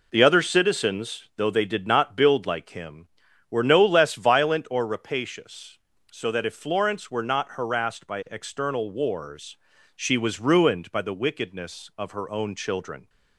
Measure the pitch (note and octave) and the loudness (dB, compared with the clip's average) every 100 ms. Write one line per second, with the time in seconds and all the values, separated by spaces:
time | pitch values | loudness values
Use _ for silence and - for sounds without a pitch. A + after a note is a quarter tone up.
0 | _ A2 C3 F3 D#3 F3+ F#3+ - G#2+ G2 | _ 6 6 6 4 2 2 0 -2 -4
1 | A2+ - - - G#2+ G#2+ G#2 G#2+ F#2+ B2 | -10 -12 -16 -4 0 0 0 -4 2 2
2 | D3 G#2+ C#3+ C#3 F#2+ E2 - F#2 E2 D2+ | 2 2 4 4 -2 -6 -8 -14 -14 -16
3 | E2+ _ _ _ _ A#2 B2 E3 G3+ E3+ | -20 _ _ _ _ -2 6 6 8 6
4 | D#3 - A2 B2+ D3+ D#3 - B2+ A#2 G#2 | 4 2 4 4 4 -2 -2 -4 -2 -6
5 | - C3+ A#2 - - - - _ _ _ | -4 -6 -6 -12 -18 -20 -20 _ _ _
6 | _ - A#2+ A#2 A2+ - D3 F3+ G#3 G#3 | _ -6 -2 -2 -2 -6 -4 0 0 -2
7 | - B2 A#2 C3+ - - A#2 A#2+ A#2 - | -6 -6 -2 -2 -2 -6 -2 -2 -2 -6
8 | - G2+ - A2 - - C#3+ C3 G#2+ G2+ | -10 -10 -8 -12 -12 -6 -4 -4 -6 -4
9 | C#3 F2+ D2 D2 - - _ _ _ _ | -4 -4 -10 -16 -18 -20 _ _ _ _
10 | - B2+ A2+ F#2 A#2+ F3 D#3+ F2+ E2 G#2+ | -2 -2 -2 -4 0 4 4 0 -6 -6
11 | G2 F#2+ C3+ D#3 G#2 F#2 F2 - - - | -6 -4 -6 -6 -10 -10 -12 -14 -18 -12
12 | G2+ G2+ F#2+ G#2+ G#2+ F#2+ - F#2+ F2+ C#2 | -10 -8 -8 -6 -6 -6 -6 -6 -8 -16
13 | _ _ _ | _ _ _